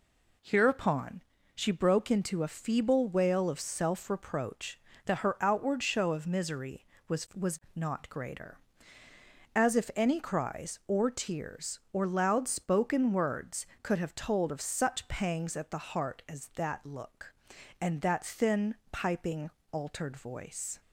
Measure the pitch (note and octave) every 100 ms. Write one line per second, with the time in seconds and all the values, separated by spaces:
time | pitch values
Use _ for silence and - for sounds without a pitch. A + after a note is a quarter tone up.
0 | _ _ _ _ - G3+ A#3 C4+ G3 C#3
1 | B2 F3+ _ _ _ - - F3 F#3 G3
2 | - G#3+ - F3+ D#3 - - A3+ A3+ C4
3 | A#3+ F#3 F#3 F#3 F3+ C#3+ - - E3 F#3
4 | - G3 - D3+ A#2+ - - - - -
5 | - F3+ G3 - F#3+ G#3 C4 C#4 - A3
6 | F3+ D#3 D#3 F#3 E3 C#3+ C3+ - _ -
7 | _ D#3+ - G3 F3+ E3 - - D#3+ C#3+
8 | - D3+ C3 - - - _ _ - -
9 | - - - - - A3 A#3 A3+ - -
10 | A3+ E4 - F3+ B2+ - - - - G3
11 | A#3+ B3 - D#3+ - - - - _ F#3+
12 | F#3+ F#3 F#3 A3+ B3+ - - F#3+ A#3 C#4
13 | B3+ F#3+ D#3 A#2+ - - - - - F#3+
14 | F3 - - G#3 E3 C#3+ - - B3 -
15 | - - F#3 E3 E3 D#3 - D#3 - F3
16 | C3+ - - D3 - - D#3+ D3+ C#3+ C#3
17 | - _ - _ _ - - - F3 D#3
18 | F3+ E3+ - - A3 G#3 G#3 - _ -
19 | F#3 F3 F3 D#3 D3+ _ _ D#3 D3 -
20 | D3+ C3+ A#2+ B2 - - - - _